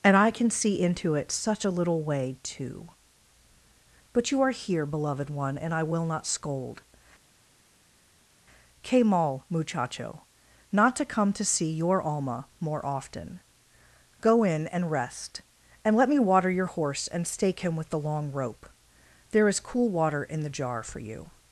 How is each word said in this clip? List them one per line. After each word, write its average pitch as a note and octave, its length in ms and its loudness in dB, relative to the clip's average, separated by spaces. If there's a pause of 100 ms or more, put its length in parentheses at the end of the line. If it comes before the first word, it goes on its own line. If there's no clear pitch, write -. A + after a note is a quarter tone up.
And G3 140 8
I G#3+ 140 8
can A#3 180 0
see G#3 320 0
into F3 340 2
it - 160 -2
such - 340 -2
a G3+ 80 0
little E3+ 300 0
way, C3+ 400 -2
too. - 480 -12 (1200)
But A#3+ 180 0
you C4+ 100 2
are C4 100 4
here, E3+ 340 -2
beloved D3 440 -4
one, C#3+ 280 -4
and E3 160 -4
I D#3+ 100 0
will E3 220 -2
not D#3+ 220 -4
scold. C3 560 -6 (2000)
Que B3 220 4
mal E3 460 2
muchacho! D3+ 720 -4 (500)
not A3+ 240 4
to D4 100 -2
come G3+ 280 0
to G#3+ 100 -4
see D#3+ 280 0
your E3+ 280 2
alma C3+ 460 -4 (140)
more D3+ 260 -4
often. C#3 540 -8 (800)
Go A3+ 220 6
in D#3+ 240 0
and F3 240 -2
rest, - 500 -6 (420)
and G#3+ 120 4
let B3 120 6
me D4 120 4
water F#3 300 4
your F#3 180 0
horse D3 400 -4
and E3+ 180 -4
stake - 340 0
him E3+ 160 -2
with D#3+ 140 -8
the D#3+ 80 -2
long D3+ 340 -4
rope. C3 380 -6 (600)
There G#3+ 160 6
is G3 120 2
cool A#3+ 300 0
water D#3 340 0
in D#3 200 -6
the D3 60 -6
jar B2 360 -6
for - 160 -12
you." A2+ 320 -12 (200)